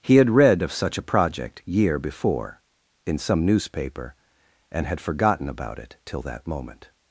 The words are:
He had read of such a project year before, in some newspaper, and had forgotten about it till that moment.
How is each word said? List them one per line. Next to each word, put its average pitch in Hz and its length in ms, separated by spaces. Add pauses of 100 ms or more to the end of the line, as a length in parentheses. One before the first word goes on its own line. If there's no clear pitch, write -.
He 131 160
had 131 120
read 113 320
of 85 100
such - 260
a - 60
project 82 600
year 87 340
before, 65 600 (440)
in 80 120
some 82 280
newspaper, 67 720 (560)
and 80 160
had 87 140
forgotten 82 480
about 57 300
it - 260
till 71 160
that 60 260
moment. 69 440 (180)